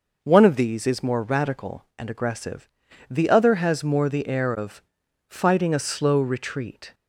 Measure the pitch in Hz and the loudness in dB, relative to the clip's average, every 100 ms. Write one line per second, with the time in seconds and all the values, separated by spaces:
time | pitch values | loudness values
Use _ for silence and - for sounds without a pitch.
0 | _ _ 143 180 214 127 117 113 127 123 | _ _ 4 8 8 4 -2 -2 -4 -4
1 | 123 120 110 139 143 131 98 - _ - | -4 -4 -2 -4 -4 -6 -10 -14 _ -14
2 | 120 113 120 117 92 92 _ _ _ - | -12 -6 -6 -6 -10 -12 _ _ _ -20
3 | - 131 160 220 233 202 170 147 147 143 | -8 -2 4 4 4 2 0 -2 -2 0
4 | 143 143 - 131 127 110 104 - _ _ | 0 -2 -4 -2 -2 -4 -8 -14 _ _
5 | _ _ _ - 180 185 175 151 - - | _ _ _ -2 0 2 0 -2 -4 -2
6 | 143 143 131 131 - 143 110 - - _ | 0 2 0 -6 -8 -10 -12 -14 -20 _